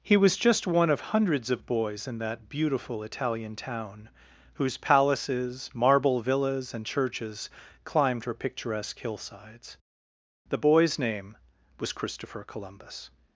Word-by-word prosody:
He 205 - +6
was 195 -2 +6
just 235 +1 +4
one 170 -2 +4
of 150 - +2
hundreds 160 - +1
of 125 - -2
boys 110 -1 -2
in 120 -3 -6
that 115 -1 -6
beautiful 135 -7 -2
Italian 115 -1 -4
town, 110 -2 -8 0.5
whose 130 - -1
palaces, 135 -2 +2
marble 130 +1 +4
villas, 135 +1 -1
and 110 -2 -7
churches 115 -5 -3 0.3
climbed 130 -6 +1
her 120 - -3
picturesque 110 -3 -5
hillsides. 110 +1 -10 0.7
The - - 0
boy's 155 +1 +5
name 105 -6 -4 0.4
was - - -3
Christopher - - -8
Columbus. 95 - -12
125 Hz, 130 wpm, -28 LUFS, 110-140 Hz, 0.7 s, He